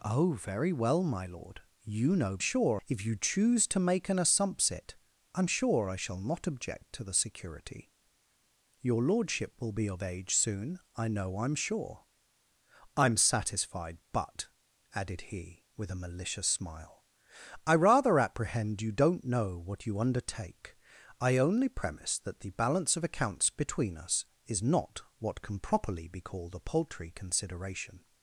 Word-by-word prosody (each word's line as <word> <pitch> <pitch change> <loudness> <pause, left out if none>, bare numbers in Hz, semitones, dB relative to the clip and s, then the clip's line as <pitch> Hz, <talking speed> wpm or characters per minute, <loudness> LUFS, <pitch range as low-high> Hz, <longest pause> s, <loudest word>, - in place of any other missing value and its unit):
'Oh, 150 +12 +2
very 120 - -2
well, 155 +6 +2
my 120 - -2
lord; 90 -2 -15 0.2
you 115 - +1
know 105 - 0
sure. 245 - +2
If 115 -7 -4
you 115 -1 -2
choose 220 - +4
to 195 - +1
make 180 0 +1
an 190 -1 +2
assumpsit, 190 +3 +3 0.4
I'm 185 -1 +1
sure 225 - +2
I 95 - -5
shall 90 0 -5
not 160 - -4
object 140 -8 -7
to 120 - -9
the 95 -2 -10
security. - - -2 0.9
Your 120 -2 +1
lordship 190 - 0
will 115 -3 -4
be 110 0 -2
of 95 0 -7
age 95 0 -3
soon, 115 - +2 0.2
I 115 -1 -2
know 100 -2 -4
I'm 135 +7 -1
sure 215 +9 -4 0.9
I'm 115 -4 +5
satisfied 85 -4 +3
but,' - - -4 0.4
added - - -7
he 85 0 -12
with 105 -3 -8
a 90 -1 -7
malicious 90 +2 -5
smile, 80 -4 -2 0.6
'I 160 +1 +7
rather 225 - +7
apprehend 110 -3 -1
you 110 -1 -3
don't 145 - +3
know 115 -8 -1
what 95 +5 -10
you 105 -2 -3
undertake; 125 +1 -4 0.4
I 125 +1 +3
only 215 - +4
premise - - -3
that - - -11
the - - -10
balance 185 -3 +2
of 170 - -4
accounts - - +2
between 140 - -3
us 85 +2 0 0.2
is - - -1
not - - 0 0.2
what - - -5
can 100 -2 -8
properly 95 - -2
be 90 +2 -12
called 85 -1 -11
a - - -10
paltry 155 - -3
consideration.' 95 0 -4
115 Hz, 155 wpm, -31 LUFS, -, 0.9 s, I